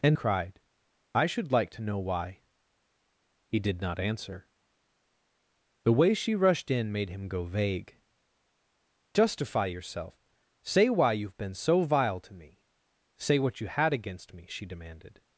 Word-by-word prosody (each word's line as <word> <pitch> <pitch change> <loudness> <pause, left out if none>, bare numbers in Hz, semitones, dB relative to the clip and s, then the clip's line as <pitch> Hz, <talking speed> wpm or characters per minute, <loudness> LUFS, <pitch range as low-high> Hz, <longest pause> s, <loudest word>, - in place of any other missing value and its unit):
"And 150 +2 +6
cried. 95 - -2 0.5
"I - - +5
should 175 - -4
like 110 -8 +3
to 115 - -12
know 105 -2 -3
why." 90 -1 -4 1.1
He 110 - -1
did 100 -3 -2
not 90 -1 -4
answer. 105 +2 -5 1.4
The 115 - +6
way 165 - +6
she 220 +1 -1
rushed 190 -7 +3
in 120 -5 0
made 105 -2 -3
him 95 +2 -9
go 90 -2 -4
vague. 95 0 -3 1.2
"Justify 205 - +2
yourself. 90 -1 -9 0.4
Say 205 +5 +5
why 235 - +4
you've 105 -2 -5
been 100 -3 -8
so 165 - +3
vile 135 - +2
to 105 - -22
me. 85 -6 -22 0.5
Say 145 -1 +2
what 135 -3 -1
you 110 - -6
had 155 +2 +2
against 100 -8 -6
me," 85 -1 -18
she - - -8
demanded. 85 -4 -15
105 Hz, 150 wpm, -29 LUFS, 95-145 Hz, 1.4 s, And